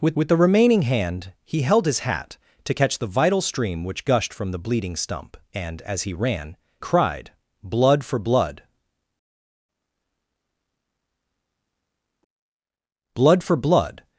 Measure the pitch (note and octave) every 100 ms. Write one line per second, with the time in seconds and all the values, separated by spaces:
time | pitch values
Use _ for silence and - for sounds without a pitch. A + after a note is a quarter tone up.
0 | D#3 D3+ D#3 E3+ F3+ G#3 A#3+ A3 B2 B2+
1 | F2 F2+ F#2 _ _ D#3+ C3 A3 E3 B2+
2 | C3 F#2+ - - _ _ - - C#3 -
3 | G#2+ G#2 E3 G3 - - A2 E2 F2+ F#2+
4 | - B2 - - G2 F2+ G#2 A#2 F#2 E2+
5 | - E2 - - _ G2+ E2+ E2 - G2
6 | G2+ E2+ B2+ F2+ D2+ F#2+ _ _ - F3
7 | A#2 C#2+ - _ _ _ F#2+ A2+ C3 C#3+
8 | - B2+ G2+ B2 D#2+ C#2 _ _ _ _
9 | _ _ _ _ _ _ _ _ _ _
10 | _ _ _ _ _ _ _ _ _ _
11 | _ _ _ _ _ _ _ _ _ _
12 | _ _ _ _ _ _ _ _ _ _
13 | _ - C#3 F3+ - D#3 C#3 E3 D2+ -
14 | _